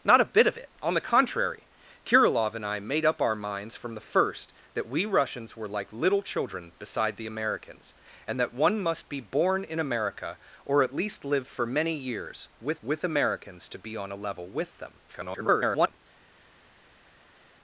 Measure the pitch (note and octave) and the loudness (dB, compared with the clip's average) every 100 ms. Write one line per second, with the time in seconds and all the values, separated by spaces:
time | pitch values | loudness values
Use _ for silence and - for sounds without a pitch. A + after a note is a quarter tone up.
0 | F#3+ B3+ - G3 A#3 - - - D#3+ F3+ | 8 6 8 6 4 2 -16 -6 0 0
1 | - A#3+ C4 B2 F#2+ E2 _ _ - - | 4 4 4 0 -2 -4 _ _ -20 -18
2 | - B3+ A3+ B2+ A2 A2 G#2+ G#2 G#2 D3+ | 4 6 6 4 2 0 -4 -4 -2 2
3 | D#3 D#3 B2+ A2 G#2 G2+ G#2+ - A#2+ A2 | 2 2 0 0 -2 -6 -8 -10 -8 -10
4 | - F#3+ B2 E2+ - - - A#2+ G#2+ C#3 | 0 2 2 -2 -16 -20 -8 -6 -2 -2
5 | G#3 F#3 C3 B2+ A2+ - G#2+ G2+ G2+ A2 | 2 2 2 -4 -10 -10 -6 -6 -6 0
6 | E3+ G3+ - E3+ B2+ F#2 E2+ _ G#2 - | 2 2 0 -4 -4 -6 -12 _ -8 -2
7 | A2 G#2 A2 A2 A2 G2 - - - - | -2 -2 -8 -4 -4 -4 -8 -18 -20 -20
8 | - - - B2+ B2 A#2+ D#3+ G#3+ F3 D#3+ | -20 -14 -6 -2 -2 2 2 2 -2 -4
9 | - C#3+ A2 C#3+ F3+ F#3+ F#3+ D#3+ D3 A#2+ | -6 -10 -2 0 2 0 -4 -4 -2 0
10 | G#2 - F2 F2+ - - - C#3+ B2+ C#3 | -2 -4 -10 -10 -18 -16 2 4 4 0
11 | G#3 - C#3+ C#3 B2+ - A#2 C#3 E3 D#3 | -4 -6 -2 -2 -2 -4 -2 0 -2 -2
12 | C3 G#2+ E2 - - _ A#2+ D#3 A2+ D#3 | -4 -6 -8 -12 -16 _ -6 -6 -4 -2
13 | F3 D3+ A#2+ G2 - F2+ - G#2 A2 A2 | 0 2 0 0 -8 -14 -12 -12 -8 -6
14 | G2 G2+ G#2 F#2 F2+ B2 E3+ - - - | -6 -6 -6 -6 -6 -4 -6 -8 -14 -14
15 | _ - F2+ F#2 A2 D3+ A2+ G#2 E3+ - | _ -12 -8 -2 2 2 2 2 0 0
16 | _ - _ _ - - - _ _ _ | _ -20 _ _ -20 -20 -20 _ _ _
17 | _ _ _ _ _ - | _ _ _ _ _ -20